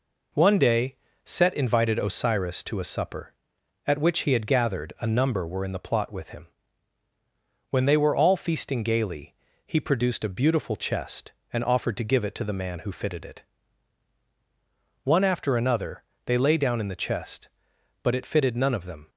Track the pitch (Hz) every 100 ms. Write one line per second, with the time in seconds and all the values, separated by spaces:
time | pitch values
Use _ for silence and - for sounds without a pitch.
0 | _ _ _ - 180 202 127 117 127 _
1 | _ _ - - 180 156 127 117 113 110
2 | 104 - 120 110 90 - - 101 90 -
3 | 92 80 - _ _ _ _ _ - 147
4 | 160 165 - 120 107 127 117 92 78 -
5 | 113 113 135 104 82 92 95 95 - 110
6 | 104 101 - 78 80 _ _ _ _ _
7 | _ _ _ _ _ _ _ 131 131 151
8 | 147 143 160 190 - 156 - 127 110 113
9 | 104 78 73 _ _ _ _ 156 - 127
10 | 123 - 104 92 143 160 - 107 - 95
11 | 67 - - _ _ 120 123 127 - 107
12 | 107 127 101 - 104 95 92 87 104 -
13 | 104 87 - - _ _ _ _ _ _
14 | _ _ _ _ _ _ _ _ _ _
15 | - 170 196 175 - 120 123 117 87 80
16 | _ _ - 123 135 160 135 120 101 92
17 | - 98 82 - - _ _ _ _ _
18 | 123 123 - 156 135 120 135 113 87 78
19 | 76